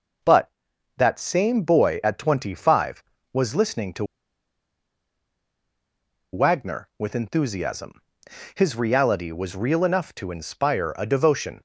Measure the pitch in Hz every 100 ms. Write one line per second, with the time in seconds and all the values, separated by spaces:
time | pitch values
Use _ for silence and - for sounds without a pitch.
0 | _ _ - 143 - _ _ _ _ -
1 | 120 - - 175 214 247 156 160 95 82
2 | 107 - 151 135 101 92 - 131 71 -
3 | _ _ _ 131 120 143 214 - 98 -
4 | 104 _ _ _ _ _ _ _ _ _
5 | _ _ _ _ _ _ _ _ _ _
6 | _ _ _ 92 143 170 95 67 - _
7 | 104 120 110 160 135 98 73 55 - -
8 | _ _ - - - - 185 113 113 127
9 | 131 95 87 82 92 92 120 165 180 165
10 | 160 - - 85 - - 143 117 82 -
11 | 107 135 156 139 - -